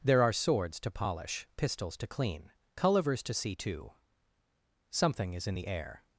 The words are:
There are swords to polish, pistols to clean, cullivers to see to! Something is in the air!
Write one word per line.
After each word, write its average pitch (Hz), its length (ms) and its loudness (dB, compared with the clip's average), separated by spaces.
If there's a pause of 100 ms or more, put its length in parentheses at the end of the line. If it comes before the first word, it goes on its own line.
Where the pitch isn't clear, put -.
There 127 200 8
are 117 100 6
swords 95 460 0
to - 100 -4
polish, 85 580 -4 (100)
pistols - 400 -4
to - 100 -6
clean, 87 420 -6 (260)
cullivers 180 460 2
to - 140 -6
see 101 220 -4
to! - 340 -6 (960)
Something 107 460 0
is 87 100 -6
in 95 100 -2
the 90 140 -4
air! 82 360 -6 (160)